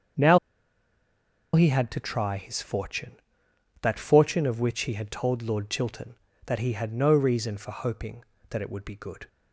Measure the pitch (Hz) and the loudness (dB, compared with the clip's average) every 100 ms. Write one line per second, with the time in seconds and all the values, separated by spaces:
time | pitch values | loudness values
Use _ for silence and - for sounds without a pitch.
0 | _ - 147 175 _ _ _ _ _ _ | _ 2 6 6 _ _ _ _ _ _
1 | _ _ _ _ _ 160 170 131 120 - | _ _ _ _ _ 4 4 4 -2 -6
2 | - 123 104 98 - - - 104 92 - | -6 -4 -2 -4 -8 -12 -6 -6 -4 -8
3 | - - _ _ _ _ _ _ 117 - | -10 -20 _ _ _ _ _ _ -4 -4
4 | - 147 147 175 139 113 120 113 - 104 | 6 6 6 0 -2 0 -2 -2 -6 -6
5 | 107 - 127 123 113 104 101 - 120 - | -8 -4 -4 -2 -2 -4 -4 -4 -4 -6
6 | - - _ _ - 117 123 104 113 113 | -16 -16 _ _ -6 -2 -2 -2 -4 0
7 | 143 151 135 120 110 101 - - 123 110 | 4 6 4 0 -2 -8 -10 -6 -6 -4
8 | 110 113 - _ - 110 98 101 - 101 | -6 -8 -18 _ -8 -6 -4 -6 -10 -10
9 | 98 - - _ _ | -12 -12 -16 _ _